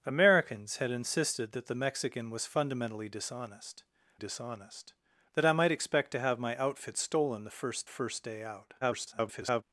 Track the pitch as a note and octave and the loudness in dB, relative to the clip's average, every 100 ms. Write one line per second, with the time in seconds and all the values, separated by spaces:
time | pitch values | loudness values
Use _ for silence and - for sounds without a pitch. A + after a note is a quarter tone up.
0 | - C#3 G3 F#3 - G#2+ G#2 - B2+ B2 | -2 6 8 8 4 -10 -10 -2 -2 0
1 | A#2+ - D3 - A2 B2 - B2 C3+ - | 0 0 0 0 -4 -6 -6 -2 -2 -2
2 | C3 B2 A2+ A2+ - D3+ C#3+ B2+ A#2 G#2+ | -4 -4 -6 -6 -2 0 0 0 -2 -4
3 | G#2+ G#2 - B2 A#2 G2+ - - _ _ | -8 -8 -8 -8 -10 -12 -16 -18 _ _
4 | _ _ G2+ - A#2+ A2+ G2 - - _ | _ _ -10 -8 -8 -8 -12 -18 -18 _
5 | _ _ _ - D#3+ D#3+ E3+ D#3 - D3+ | _ _ _ 4 6 6 4 2 2 2
6 | - B2+ C3 A#2+ A#2+ B2 C3+ - - - | 2 0 0 0 -2 0 -2 -2 -8 -6
7 | - D#3+ D3 A2 G#2+ - C3 - - - | 0 2 2 -2 -8 -6 -4 -4 -8 -6
8 | A#2+ - A#2 G#2+ A2 G2+ - - B2+ A2+ | -6 -4 -10 -10 -10 -12 -16 -2 0 0
9 | - A2+ A2 - G2 A#2 - | -6 -2 -2 -2 0 0 2